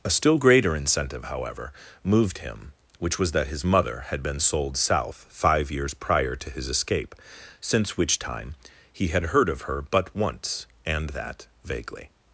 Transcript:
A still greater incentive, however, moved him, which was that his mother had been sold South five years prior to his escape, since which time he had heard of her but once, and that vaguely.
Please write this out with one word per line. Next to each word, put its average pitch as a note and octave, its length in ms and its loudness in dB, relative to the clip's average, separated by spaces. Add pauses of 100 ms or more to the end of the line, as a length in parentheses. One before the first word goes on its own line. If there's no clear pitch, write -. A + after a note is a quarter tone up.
A - 60 -4
still D#3 280 4
greater B2+ 380 6
incentive, C#2 500 -2
however, B1 460 -8 (320)
moved G#2 360 4
him, G#1+ 340 -12 (240)
which E2+ 220 -2
was F2+ 140 2
that D2 140 2
his D2 180 -6
mother F2 440 2
had C#2 160 -6
been C#2+ 160 -4
sold C#2 380 0
South - 520 -2
five D#2 400 2
years C#2 240 -4
prior C2+ 420 0
to - 140 -12
his C2 200 -6
escape, - 460 -2 (440)
since - 380 0
which E2 220 2
time A#1 360 -8 (360)
he F#2+ 160 -2
had E2+ 180 0
heard G#2+ 240 4
of C2+ 120 -4
her C#2+ 200 -4
but F#2 340 0
once, F2+ 520 -4 (180)
and D#2 240 -2
that A2+ 380 -10 (160)
vaguely. - 460 -10 (240)